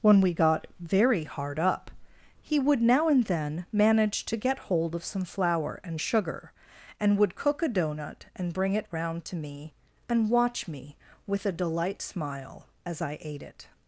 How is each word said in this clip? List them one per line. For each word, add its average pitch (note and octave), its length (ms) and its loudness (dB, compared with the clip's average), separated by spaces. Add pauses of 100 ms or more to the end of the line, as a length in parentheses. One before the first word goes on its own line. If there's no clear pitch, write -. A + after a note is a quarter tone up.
When G#3 200 8
we F#3 120 4
got D#3+ 340 2 (120)
very G3 440 2
hard C#3+ 340 -8
up, E3 320 -2 (520)
he D4+ 180 0
would C4+ 220 2
now B3+ 260 4
and C4+ 180 4
then D#3+ 460 -4
manage G#3+ 540 2
to - 120 -4
get B3+ 220 -2 (100)
hold E3 240 0
of E3+ 100 -6
some F#3+ 220 -4
flour E3+ 580 -2
and E3 160 -6
sugar, - 520 -2 (480)
and G#3 180 4
would G3 180 4
cook C#4+ 280 0
a D#4+ 40 0
doughnut D#3 680 -4
and F3 180 -4
bring F#3+ 220 0
it A3 160 -2
round E3 340 -4
to - 100 -8
me, D3 380 -10 (360)
and A3+ 200 2
watch A#3+ 380 0
me D3 300 -10 (280)
with G3 200 -2
a G3+ 80 2
delight E3+ 480 -2
smile C#3+ 640 -8 (200)
as E3+ 160 -6
I D3 200 -4
ate D3 220 -10
it. - 260 -18 (180)